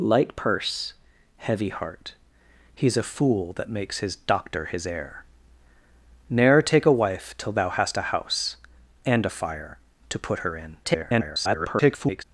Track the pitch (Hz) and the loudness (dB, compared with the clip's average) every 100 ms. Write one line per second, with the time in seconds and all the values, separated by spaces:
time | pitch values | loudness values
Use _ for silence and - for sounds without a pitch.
0 | 110 113 156 - 117 95 - - - - | 4 4 4 0 0 0 -2 -6 -10 -14
1 | _ _ _ _ - 107 101 - 82 90 | _ _ _ _ -2 0 -2 -4 -10 -10
2 | - - _ _ _ _ _ - 135 113 | -18 -20 _ _ _ _ _ 0 2 2
3 | - - 143 104 87 - - 110 98 - | -2 0 2 2 -2 -8 -6 -6 -6 -4
4 | 101 - - 101 - 85 80 90 87 85 | -6 -4 0 0 0 -8 -4 -6 -6 -6
5 | 67 - - _ _ _ _ _ _ _ | -8 -14 -20 _ _ _ _ _ _ _
6 | _ - - 117 123 147 151 156 156 127 | _ -20 -2 4 8 6 6 4 6 4
7 | 104 92 - - - 104 90 - 101 101 | 2 -2 -10 -8 -2 0 0 0 -2 -2
8 | - 85 - - - - - - _ _ | -2 -4 -2 -4 -4 -8 -20 -20 _ _
9 | - 117 98 - 85 78 76 - _ _ | 0 2 0 -4 -6 -6 -12 -18 _ _
10 | _ - - 101 90 80 80 80 - 80 | _ -8 -4 -4 -2 -6 -12 -12 -4 -4
11 | 80 120 78 - - 98 80 107 143 - | 0 0 0 -4 -2 -2 -2 4 2 2
12 | 143 95 - | -4 -4 -10